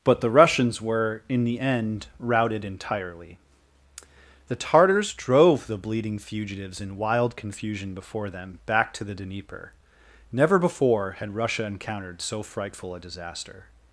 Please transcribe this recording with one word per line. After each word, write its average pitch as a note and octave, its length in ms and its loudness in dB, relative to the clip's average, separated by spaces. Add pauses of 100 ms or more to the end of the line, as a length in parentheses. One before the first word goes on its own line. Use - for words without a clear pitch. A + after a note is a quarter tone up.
But B2 180 6
the A#2 100 0
Russians B2+ 500 6
were, A2 480 -2
in B2 140 2
the A#2+ 160 0
end, A2+ 480 -2 (120)
routed A2+ 460 0
entirely. F2+ 720 -8 (1080)
The B2 80 -2
Tartars F#3+ 580 4
drove C#3+ 540 4
the A2 100 -6
bleeding G#2+ 420 -4
fugitives G2 600 -8
in G2 160 -10
wild A#2 380 0
confusion G2+ 580 -8
before G2+ 360 -8
them F#2 360 -12
back A2 300 2
to - 80 -10
the G2+ 120 -8
Dnieper. F#2+ 580 -12 (580)
Never D#3 260 4
before A#2+ 600 2
had G#2 160 -8
Russia A2+ 300 -2
encountered G2 560 -8
so G#2+ 220 -6
frightful G2 520 -8
a F2+ 40 -12
disaster. F2 640 -14 (280)